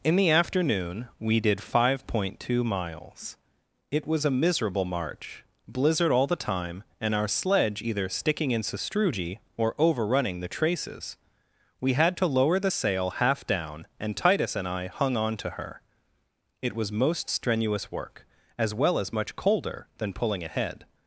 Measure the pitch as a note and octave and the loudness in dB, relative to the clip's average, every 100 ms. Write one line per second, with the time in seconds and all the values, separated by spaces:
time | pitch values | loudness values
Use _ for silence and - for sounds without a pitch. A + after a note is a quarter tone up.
0 | - F3+ F#3 D#3+ E3+ F#3 E3+ G2+ F2 F#2 | 4 4 6 4 4 0 2 0 0 -6
1 | B2 _ A2 A2+ G#2+ G2+ - A#2+ B2 C3+ | -8 _ 2 4 4 2 2 2 2 0
2 | - A2+ G2 - - A#2+ A#2+ F#2+ F2 D#2+ | -2 -2 -2 -4 -2 0 2 0 -2 -8
3 | - - - - _ _ _ _ _ D3 | -14 -14 -16 -16 _ _ _ _ _ -4
4 | D3+ D#3+ C#3+ B2+ E3 E3+ G#2+ F#2+ F#2 F2 | 0 0 2 2 2 2 0 0 0 -2
5 | D#2+ - - - _ _ - B2 C#3+ D#3+ | -4 -6 -14 -16 _ _ -8 0 2 2
6 | E3+ B2+ C#3 F3 - F#2 F2 F2 - _ | 4 4 2 0 -2 -2 -4 -8 -14 _
7 | A2 G#2+ G#2+ - F#3 F#3+ A2+ G#2 A#2 G2+ | 0 0 0 -2 2 2 2 0 -2 -2
8 | F#2+ - D3+ D3+ D3 A#2 G#2 G2 - G#3 | -2 0 -2 0 0 0 -2 -6 -4 0
9 | G3+ G#2 E2+ G2 _ - A2+ - E3 C3 | 0 0 -4 -6 _ 0 0 4 2 2
10 | G#2 C3 A#2 F2+ F2 - D#3+ F3 - - | 2 2 2 -2 -6 0 0 0 -6 -10
11 | - - _ _ _ _ _ _ C3 B2+ | -14 -16 _ _ _ _ _ _ 0 2
12 | E3 F3+ F3 C3 C#3 F#3 F#3+ - G#2+ F#2+ | 2 2 2 4 4 2 0 0 0 0
13 | F#2 - B2 C#3+ - F#2+ D#2 D2+ - _ | -2 2 0 0 -2 -2 -2 -10 -14 _
14 | A2 G#2 F3+ F#3+ A#2 G#2 F#2 F2+ F#2 - | -6 2 2 2 0 -2 -2 -4 -4 -2
15 | C3+ A#2+ A2 A2 - - - - _ _ | 0 2 0 -2 -6 -8 -10 -12 _ _
16 | _ _ _ _ _ _ B2 A2 G#2 G#2 | _ _ _ _ _ _ -6 -2 -4 0
17 | C3+ E3+ - - B2+ A2+ A2 G#2 - E2+ | 0 0 -4 -2 0 2 2 0 -4 -8
18 | C2 - - _ _ - A2 G#2+ D#3 D#3 | -8 -14 -20 _ _ -2 -2 2 2 2
19 | G2 A2 G#2+ - G3 G#3 G2 - - - | 0 -2 -4 0 2 2 -2 -8 -14 -6
20 | G#2 - A2+ G2 E2 - A2 - - _ | -6 -2 -2 -2 -4 -2 -4 -6 -18 _